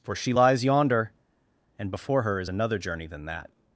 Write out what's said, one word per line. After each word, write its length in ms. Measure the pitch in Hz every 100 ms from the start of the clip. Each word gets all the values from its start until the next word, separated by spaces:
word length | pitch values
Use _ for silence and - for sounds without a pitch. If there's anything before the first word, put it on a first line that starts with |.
For 140 | -
she 180 | 98 -
lies 320 | 123 127 131
yonder, 480 | 131 139 147 117 113 _ _ _ _ _ _ -
and 140 | 104
before 300 | 92 - 135
her 180 | 110 98
is 100 | 90
another 300 | 95 113 107
journey 300 | 92 82 80
than 180 | 76
that. 240 | 76 80 - _ _